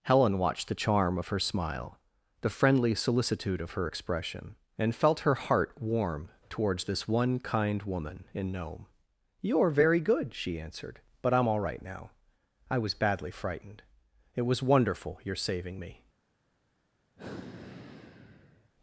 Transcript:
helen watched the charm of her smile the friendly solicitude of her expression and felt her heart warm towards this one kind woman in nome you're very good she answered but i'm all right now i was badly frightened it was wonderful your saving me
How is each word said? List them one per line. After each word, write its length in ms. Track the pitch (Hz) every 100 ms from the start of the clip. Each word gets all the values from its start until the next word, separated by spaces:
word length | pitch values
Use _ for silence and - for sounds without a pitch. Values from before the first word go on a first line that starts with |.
helen 360 | - 135 117 95
watched 280 | 87 - -
the 80 |
charm 440 | 104 - 104 90 90
of 80 | -
her 120 | 98
smile 600 | - 98 80 65 - - _ _ _ _
the 80 | 123
friendly 460 | - 135 135 120
solicitude 640 | 107 - 120 - 107 101 90
of 100 | 85
her 160 | -
expression 680 | 82 - - 85 - - 87 - _ -
and 180 | 110
felt 260 | 113 156 160
her 140 | 151
heart 400 | 135 - 117 - -
warm 480 | 110 113 95 76 90 _ _
towards 360 | - 104 92
this 240 | - 98 -
one 320 | 113 123 127
kind 420 | - 113 104 104
woman 460 | 101 90 76 - -
in 200 | - 95
nome 340 | 92 80 80 - _ _ _ _ _
you're 300 | 190 302 185
very 280 | 143 156 170
good 340 | 156 294 135
she 280 | - - 82
answered 400 | 82 - - - _ _
but 140 | 127
i'm 140 | 127 120
all 100 | 107
right 240 | 95 62
now 280 | - 95 - _ _ _ _ _ _
i 80 | 131
was 160 | 107
badly 380 | - 107 98 90
frightened 500 | - 95 85 98 104 _ _ _ _ _ -
it 60 |
was 200 | 120 123
wonderful 560 | 127 139 110 87 - 87
your 100 | 101
saving 460 | 92 - 92 90 95
me 240 | 85 67 _ _ _ _ _ _ _ _ _ _ _ _ - - - - - - - - - - - - - _ _ _